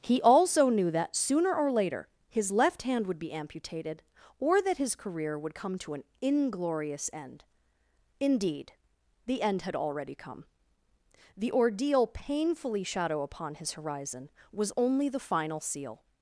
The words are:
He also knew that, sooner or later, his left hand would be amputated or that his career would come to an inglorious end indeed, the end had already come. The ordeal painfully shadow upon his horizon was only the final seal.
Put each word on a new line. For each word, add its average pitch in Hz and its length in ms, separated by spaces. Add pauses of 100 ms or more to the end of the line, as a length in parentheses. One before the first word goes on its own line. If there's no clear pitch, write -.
He 247 200
also 285 480
knew 190 220
that, 160 240
sooner 339 380
or 294 180
later, 185 360 (220)
his 202 220
left 254 320
hand 240 240
would 180 120
be 156 140
amputated 156 720 (360)
or 359 240
that 370 160
his 269 180
career 156 420
would 156 160
come 190 260
to - 140
an 143 100 (180)
inglorious 180 920
end 143 300 (800)
indeed, 202 520 (540)
the 247 160
end 196 200
had 185 120
already 143 400
come. - 320 (920)
The 202 160
ordeal 240 560
painfully 285 760
shadow 160 380
upon 156 340
his - 180
horizon 139 560 (220)
was 202 240
only 262 340
the 254 100
final 160 400
seal. 135 420 (200)